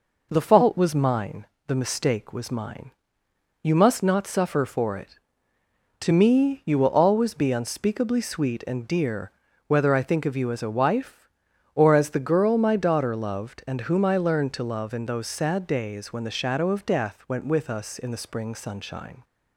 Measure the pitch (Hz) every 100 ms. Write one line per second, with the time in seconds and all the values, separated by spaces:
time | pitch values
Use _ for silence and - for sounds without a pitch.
0 | _ _ _ 151 - 208 240 - 180 151
1 | 135 120 98 101 104 _ - 131 123 -
2 | 147 110 - 120 117 120 107 - 131 _
3 | _ _ _ _ _ _ 156 156 214 -
4 | 190 190 - - 185 147 127 - 113 98
5 | - _ _ _ _ _ _ _ _ _
6 | - 170 220 254 277 269 - 143 135 -
7 | 180 214 233 - 143 120 120 - 208 214
8 | 233 247 - - 139 117 - 123 117 175
9 | 135 107 95 _ _ _ _ 147 143 135
10 | 127 165 147 135 123 120 113 113 135 233
11 | 269 _ _ _ _ _ _ - 156 151
12 | 147 151 131 170 208 233 220 214 175 156
13 | 127 113 107 98 113 - - 131 113 180
14 | 190 190 170 160 139 - 120 110 110 117
15 | 117 120 113 - 156 190 180 135 110 104
16 | 104 117 113 - 127 135 175 202 - 165
17 | 107 - - 127 135 156 - 110 - -
18 | 123 117 - 117 110 113 117 101 - 87
19 | - 127 _ _ _